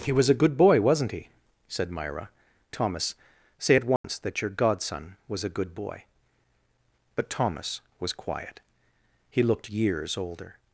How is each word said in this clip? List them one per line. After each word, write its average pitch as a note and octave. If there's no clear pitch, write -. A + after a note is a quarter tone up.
"He -
was C3
a -
good D3+
boy, E3
wasn't C3+
he?" -
said F2
Myra. D#2
"Thomas, G2
say -
at B2+
once B2
that -
your G#2
godson F#2
was G2+
a F#2
good F2+
boy." F#2+
But -
Thomas -
was F2+
quiet. -
He B2
looked A2+
years G2+
older. F2+